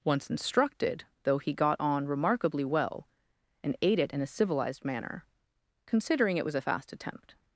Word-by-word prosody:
Once 145 -3 +1
instructed, 290 - +1 0.2
though, 140 0 +3
he 145 +1 -3
got 150 +1 +2
on 145 -1 +1
remarkably 150 - +1
well, 155 +3 -1 0.5
and - - -2
ate 200 +5 +4
it - - +1
in 140 0 -2
a - - -1
civilized 140 - -1
manner, 130 -4 -6 0.6
considering 225 - +2
it 155 - -1
was 155 -2 -3
a 135 - +1
fast - - -3
attempt. - - -12
150 Hz, 165 wpm, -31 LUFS, 140-195 Hz, 0.6 s, ate